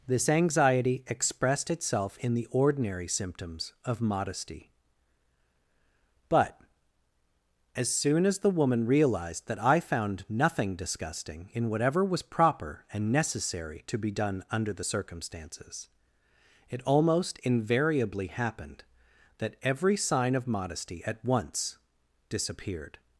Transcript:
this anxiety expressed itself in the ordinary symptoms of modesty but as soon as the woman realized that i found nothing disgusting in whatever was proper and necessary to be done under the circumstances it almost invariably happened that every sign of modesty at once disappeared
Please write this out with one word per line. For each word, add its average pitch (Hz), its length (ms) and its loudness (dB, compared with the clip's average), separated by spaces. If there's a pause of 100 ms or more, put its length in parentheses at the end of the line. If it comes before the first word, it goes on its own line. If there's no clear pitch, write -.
this 123 220 2
anxiety 135 760 4
expressed - 600 -2
itself 107 500 -2
in 120 140 0
the 117 160 -2
ordinary 127 580 0
symptoms 87 640 -8 (100)
of 120 160 -4
modesty 98 720 -4 (1600)
but 135 300 4 (1120)
as - 160 -2
soon 160 360 4
as 196 140 2
the 202 100 4
woman 127 360 4
realized 110 640 2
that 104 140 -6
i 139 180 6
found 104 500 -2
nothing 110 460 0
disgusting 85 760 -8
in 117 180 -2
whatever 131 340 0
was 185 180 -2
proper - 680 0
and 107 200 0
necessary 87 760 -2
to 117 100 -4
be 107 140 -2
done 98 380 -2
under 110 240 -2
the 90 120 -8
circumstances - 1040 -8 (800)
it 123 140 -8
almost 160 560 4
invariably 117 880 2
happened 110 560 -6 (540)
that - 240 -4
every 156 340 2
sign 127 400 2
of 127 120 0
modesty 92 580 -4
at 110 180 -6
once 117 540 -2 (500)
disappeared 87 680 -8 (220)